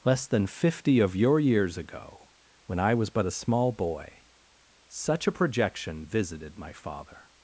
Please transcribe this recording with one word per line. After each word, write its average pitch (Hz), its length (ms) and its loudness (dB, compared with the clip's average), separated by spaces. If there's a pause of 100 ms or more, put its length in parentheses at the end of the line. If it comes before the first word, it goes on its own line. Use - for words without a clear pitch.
Less 127 220 2
than 104 220 2
fifty 151 520 2
of 95 160 4
your 127 240 4
years 104 380 2
ago, - 540 -14 (340)
when 90 140 -4
I 104 140 4
was 110 160 0
but 104 160 0
a 87 60 -2
small 123 420 -2
boy, 80 540 -8 (600)
such - 400 -4
a 190 40 0
projection 104 720 -2
visited 82 520 -6
my 76 140 -14
father. - 580 -14 (140)